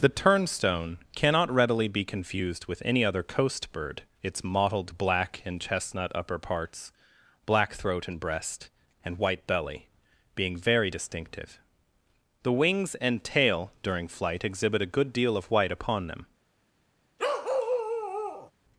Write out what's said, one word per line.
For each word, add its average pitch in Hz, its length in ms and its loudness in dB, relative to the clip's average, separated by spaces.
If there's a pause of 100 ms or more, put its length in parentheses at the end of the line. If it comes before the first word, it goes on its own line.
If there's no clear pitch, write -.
The 143 80 6
Turnstone 95 880 2 (180)
cannot 156 360 4
readily 117 360 4
be 101 160 -2
confused 92 640 -4
with - 180 -6
any 120 220 2
other 92 160 2
coast - 500 0
bird, 76 300 -8 (220)
its 95 200 -6
mottled 95 540 0
black 92 480 0
and 90 160 -6
chestnut 92 540 -4
upper 87 240 -4
parts, - 520 -6 (540)
black 107 280 4
throat 90 340 -2
and 87 120 -8
breast, - 520 -6 (340)
and 90 140 -6
white 95 260 0
belly, 78 440 -2 (440)
being 92 240 -2
very 113 320 2
distinctive. - 720 -8 (840)
The 123 100 2
wings 180 480 2
and 123 240 0
tail 101 480 4 (100)
during 87 240 0
flight 90 380 -2
exhibit 104 360 0
a 92 140 -4
good 139 160 2
deal 120 240 2
of 98 160 -4
white 98 220 4
upon 98 340 -2
them. - 200 -12 (2500)